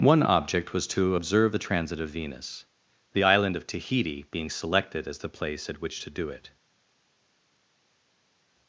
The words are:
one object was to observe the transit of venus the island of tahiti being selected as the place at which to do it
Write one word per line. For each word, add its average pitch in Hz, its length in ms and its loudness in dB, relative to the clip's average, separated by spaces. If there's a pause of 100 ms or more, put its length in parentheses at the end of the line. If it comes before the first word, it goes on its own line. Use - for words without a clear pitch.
one 151 220 6
object 85 500 0
was 90 140 -2 (100)
to 92 180 2
observe 101 420 2
the 98 120 -4
transit 80 340 -2
of 78 120 -6
venus 73 560 -10 (480)
the 98 80 4
island 95 340 6
of 82 100 -6
tahiti 85 640 -4
being 80 200 -6
selected 82 580 -2
as 71 80 -10
the 85 120 -10
place 76 420 -6
at 78 100 -10
which 82 220 -8
to - 80 -12
do 78 180 -6
it - 220 -14 (2250)